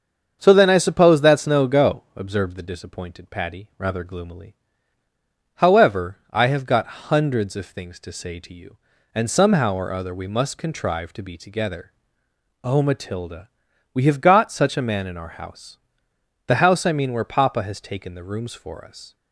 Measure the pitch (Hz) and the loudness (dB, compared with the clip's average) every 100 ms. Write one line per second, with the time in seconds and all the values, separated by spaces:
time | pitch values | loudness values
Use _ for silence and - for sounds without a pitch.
0 | _ _ _ _ - 196 190 185 185 170 | _ _ _ _ 6 8 8 4 2 6
1 | 175 156 151 151 - 147 131 139 127 - | 6 8 6 4 2 2 2 4 2 0
2 | _ - 98 101 92 90 87 87 92 - | _ -14 -6 -4 -4 -8 -12 -12 -12 -12
3 | 90 90 87 104 85 90 104 _ 95 90 | -14 -14 -14 -10 -8 -10 -20 _ -6 -6
4 | 87 90 85 87 95 _ _ _ _ _ | -10 -12 -12 -16 -20 _ _ _ _ _
5 | _ _ _ _ _ _ 175 208 190 95 | _ _ _ _ _ _ 4 6 4 2
6 | 87 - _ - 123 139 131 120 - - | -8 -14 _ 0 0 0 0 0 0 -16
7 | - 151 151 123 101 101 92 - 87 85 | -2 0 0 -2 -4 -8 -12 -14 -14 -16
8 | - - 87 85 - 87 85 _ _ _ | -16 -14 -12 -14 -16 -20 -20 _ _ _
9 | _ 113 117 - 208 185 113 92 92 92 | _ -6 -2 2 2 2 0 -2 -6 -6
10 | 92 90 95 110 139 - 160 - 98 82 | -8 -10 -6 -4 -4 -6 -10 -6 -6 -6
11 | 85 - 95 87 - 104 107 85 - _ | -8 -14 -14 -16 -12 -8 -6 -8 -16 _
12 | _ _ _ _ _ _ 123 139 143 135 | _ _ _ _ _ _ -2 0 0 -4
13 | - 92 87 82 - _ _ _ _ 131 | -6 -10 -10 -14 -18 _ _ _ _ 0
14 | 143 143 180 196 - - 143 - 123 101 | 0 4 4 4 2 -2 -2 -2 -4 -4
15 | 95 87 82 - 85 - - - _ _ | -4 -10 -14 -14 -16 -18 -20 -20 _ _
16 | _ _ _ _ - 123 175 185 175 151 | _ _ _ _ -4 2 2 2 -2 -2
17 | 135 117 107 - 135 120 101 101 - 101 | -4 -4 -4 0 0 -2 -8 -12 -12 -12
18 | 92 90 90 104 117 - 80 78 - - | -12 -16 -10 -10 -10 -14 -14 -16 -18 -20
19 | - _ _ | -20 _ _